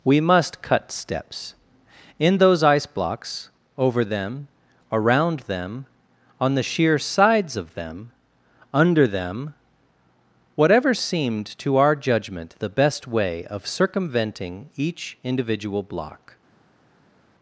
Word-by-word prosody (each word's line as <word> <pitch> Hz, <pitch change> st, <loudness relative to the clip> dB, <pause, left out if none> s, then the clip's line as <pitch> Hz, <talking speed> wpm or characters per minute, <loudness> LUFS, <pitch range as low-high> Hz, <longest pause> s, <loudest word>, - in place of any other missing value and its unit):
We 135 Hz, +3 st, +5 dB
must 170 Hz, -1 st, +3 dB
cut -, -, 0 dB
steps -, -, -8 dB, 0.6 s
in 175 Hz, +6 st, +3 dB
those 185 Hz, -3 st, +6 dB
ice 145 Hz, -1 st, +5 dB
blocks, 95 Hz, -4 st, -6 dB, 0.3 s
over 125 Hz, -2 st, +1 dB
them, 110 Hz, +6 st, -6 dB, 0.4 s
around 130 Hz, +8 st, +2 dB
them, 100 Hz, +5 st, -8 dB, 0.5 s
on 130 Hz, +1 st, +1 dB
the 130 Hz, -, +1 dB
sheer 160 Hz, +4 st, +2 dB
sides 195 Hz, -, +3 dB
of 85 Hz, -6 st, -9 dB
them, 85 Hz, +7 st, -11 dB, 0.6 s
under 155 Hz, 0 st, +5 dB
them 105 Hz, +7 st, -6 dB, 1.0 s
whatever 230 Hz, -, +5 dB
seemed 120 Hz, -, -3 dB
to 135 Hz, -1 st, 0 dB
our 145 Hz, +3 st, +5 dB
judgment 110 Hz, -, -3 dB
the 110 Hz, -, -6 dB
best 140 Hz, +2 st, 0 dB
way 95 Hz, -8 st, -2 dB
of 100 Hz, -2 st, -10 dB
circumventing 120 Hz, -, -3 dB
each 165 Hz, +4 st, -6 dB
individual 110 Hz, -6 st, -3 dB
block. 85 Hz, -5 st, -12 dB
130 Hz, 115 wpm, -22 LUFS, 105-155 Hz, 1.0 s, those